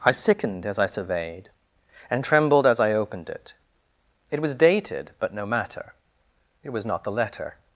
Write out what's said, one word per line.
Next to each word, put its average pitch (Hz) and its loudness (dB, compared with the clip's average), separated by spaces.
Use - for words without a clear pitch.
I 127 6
sickened 117 0
as 104 -4
I 101 2
surveyed, 90 -6
and 123 -2
trembled 147 4
as 120 4
I 107 4
opened 101 -4
it. - -14
It 147 -4
was 151 -2
dated, 160 2
but 98 -4
no 104 -6
matter; 107 -6
it 143 -10
was 107 -6
not 95 -4
the 104 -4
letter. 101 -6